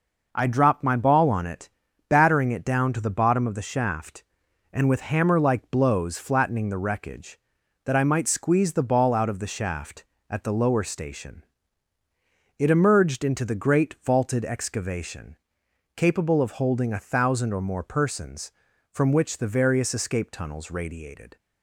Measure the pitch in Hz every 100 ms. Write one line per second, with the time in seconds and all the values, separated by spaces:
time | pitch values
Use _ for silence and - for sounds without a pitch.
0 | _ _ _ - 127 120 143 - 135 123
1 | 127 151 160 95 87 78 - _ _ _
2 | _ 147 160 156 127 107 - 127 131 113
3 | 107 98 113 123 120 104 95 139 113 78
4 | - - _ _ _ _ _ - 135 131
5 | - 156 175 170 143 127 _ 127 135 101
6 | 87 - - 131 127 117 107 95 101 104
7 | - 64 - - _ _ _ _ - 135
8 | 139 156 - - - 180 190 160 123 123
9 | 127 113 110 95 101 - 101 78 73 -
10 | _ _ _ 104 110 107 123 120 95 -
11 | 76 67 67 - _ _ _ _ _ _
12 | _ _ _ _ _ _ 147 160 196 208
13 | 175 131 139 131 117 104 135 147 156 -
14 | - 131 127 123 113 120 - 110 90 87
15 | 80 71 55 78 _ _ _ _ _ -
16 | 170 170 160 160 123 - 131 123 123 101
17 | - 127 127 127 120 98 95 92 - 147
18 | 143 - 69 67 - _ _ _ _ -
19 | 135 147 156 - 110 123 131 131 123 120
20 | - 120 107 - 78 76 - 87 85 82
21 | 73 67 58 - _ _